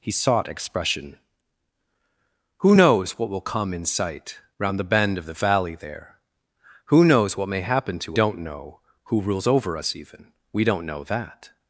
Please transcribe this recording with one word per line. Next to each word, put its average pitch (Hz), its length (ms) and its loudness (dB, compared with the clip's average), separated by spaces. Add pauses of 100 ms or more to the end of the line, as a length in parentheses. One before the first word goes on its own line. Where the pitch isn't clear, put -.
He 107 100 -8
sought 117 380 0
expression. 78 680 -8 (1400)
"Who 196 160 6
knows 139 460 6
what 113 100 -2
will 98 140 -6
come 101 320 -4
in 85 100 -6
sight - 560 -6 (180)
round 98 220 -2
the 98 40 -4
bend 101 340 0
of 80 80 -10
the 82 80 -10
valley 95 420 0
there? - 420 -16 (680)
Who 160 180 6
knows 123 320 4
what 98 140 -4
may 95 100 -2
happen 101 400 -2
to 82 180 -4
don't 107 260 2
know 73 420 -12 (240)
who 110 160 0
rules 95 260 -2
over 120 300 2
us - 180 -6
even... - 380 -18 (200)
we 107 120 0
don't 95 200 0
know 73 200 -8
that!" - 460 -8 (200)